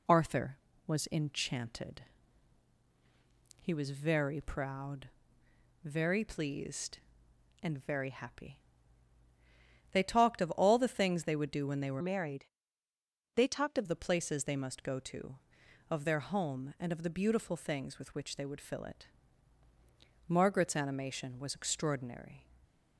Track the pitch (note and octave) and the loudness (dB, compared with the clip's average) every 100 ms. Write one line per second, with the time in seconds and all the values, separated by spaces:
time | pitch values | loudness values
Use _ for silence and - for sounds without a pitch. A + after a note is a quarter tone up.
0 | - E3+ D#3 C3+ B2+ C3+ _ _ - D#3 | 8 6 6 -2 -2 -8 _ _ -2 -2
1 | - D#3+ D3 - - B2+ A#2 - - - | 0 -2 -2 -4 -4 -4 -6 -8 -10 -12
2 | - - _ _ _ _ _ _ _ _ | -20 -20 _ _ _ _ _ _ _ _
3 | _ _ _ _ _ - - D#3 C#3 C#3 | _ _ _ _ _ -10 -4 -2 -4 -2
4 | D3+ D#3 C#3 D3 - - C3+ C3+ C#3 C#3 | 2 2 2 -2 -4 -4 -4 -4 -8 -8
5 | B2+ _ _ - _ _ _ _ D#3+ D#3 | -12 _ _ -20 _ _ _ _ -6 0
6 | E3 G3 G#3+ - D3 C#3 - - - - | 2 2 -2 -4 -4 -4 -6 -6 -8 -10
7 | - - - - _ - F3+ C#3+ - C#3+ | -20 -20 -20 -20 _ -6 -4 -4 -2 -2
8 | C3+ B2+ A#2+ - B2 C#3 - _ _ - | -2 -6 -12 -12 -16 -18 -20 _ _ -20
9 | _ - - _ - - - - - F#3+ | _ -20 -20 _ -20 -20 -20 -20 0 2
10 | F#3 A#3 A#3 - E3 - F#3+ A#3+ B3 - | 4 6 6 4 -2 4 6 6 4 4
11 | F#3+ F3 D3+ D3+ D3 D3 C#3 C#3+ C#3 C3+ | 2 4 2 0 0 0 0 0 -2 -2
12 | F3+ F#3+ D#3 C#3 - _ _ _ _ _ | -2 -2 -2 -6 -12 _ _ _ _ _
13 | _ _ _ - C4 - D4 - F#3 D#3+ | _ _ _ 4 4 4 0 0 0 -2
14 | - F3 - D3 C#3 C#3 C3 - - C3 | 2 2 2 -2 0 0 -2 -6 -4 -4
15 | - - - C3+ _ - - - - D#3+ | -4 -10 -10 -14 _ -20 -20 -20 -4 -2
16 | D3 D3+ B2+ G3+ D#3+ C3 C3+ - F3 E3 | 2 0 0 0 0 -2 -8 -4 -4 -2
17 | E3+ E3 G#3 A3 - E3+ - C#3+ C3+ - | -2 2 2 2 0 -6 -2 -4 -4 -10
18 | C#3+ D3 - - C#3 C#3+ - C#3 - - | -8 -8 -8 -6 -6 -8 -8 -6 -6 -12
19 | - _ _ _ _ _ - _ - _ | -20 _ _ _ _ _ -20 _ -20 _
20 | - _ - E3+ G3 G3 E3+ D#3 C#3 C3+ | -20 _ 0 4 4 4 2 0 -2 -4
21 | C3+ - C3 B2 C#3 - - - D#3 C#3 | -4 -6 -8 -8 -8 -6 -4 -2 0 0
22 | B2 - - C#3 - - - _ _ | -4 -10 -14 -18 -20 -20 -20 _ _